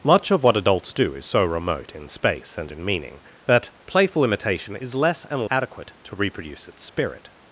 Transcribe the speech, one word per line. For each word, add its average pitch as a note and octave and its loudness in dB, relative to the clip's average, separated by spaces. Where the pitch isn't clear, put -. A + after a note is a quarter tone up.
Much F#3+ 4
of E3+ 4
what A#2 6
adults F#2+ 2
do F#2+ 2
is C2+ -12
so G#2+ 2
remote E2+ -2
in D2+ -14
space - -4
and D#2+ -8
in D#2 -10
meaning D#2 -6
that A#2+ 4
playful F#3 2
imitation G2+ -2
is B2 -10
less D#3 0
and C3 -2
adequate C3 -4
to - -14
reproduce F2+ -6
its - -20
spirit. - -6